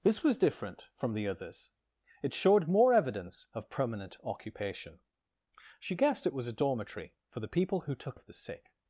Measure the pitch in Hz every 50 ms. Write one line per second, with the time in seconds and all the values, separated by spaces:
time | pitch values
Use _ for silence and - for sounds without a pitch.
0 | _ 233 220 - - 302 226 - 190 156 - - - 98 - - - _ _ -
1 | - 120 107 107 104 101 95 95 92 85 85 - - - _ _ _ _ _ _
2 | _ _ _ _ - 139 - - - 185 202 208 165 147 185 208 240 254 247 220
3 | 160 131 107 101 87 90 - - - _ _ - - _ - - 135 120 113 101
4 | 98 95 - - - 113 101 - - 107 - - 104 98 92 - - - - -
5 | _ _ _ _ _ _ _ _ _ _ _ - - - - _ - - 185 175
6 | 262 294 262 - - - 135 135 117 120 113 - 143 139 131 113 101 - - -
7 | 85 - _ _ _ _ - 117 107 104 - 170 190 - 202 175 - - 135 -
8 | - 135 - - _ - - - - - 92 - _ _ _ _ _